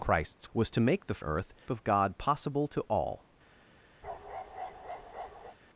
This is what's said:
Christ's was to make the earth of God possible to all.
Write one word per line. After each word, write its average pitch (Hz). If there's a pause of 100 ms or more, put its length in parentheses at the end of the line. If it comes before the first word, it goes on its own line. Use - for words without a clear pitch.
Christ's -
was 113
to 123
make 139
the -
earth 78 (180)
of 113
God 98
possible 147
to -
all. - (2500)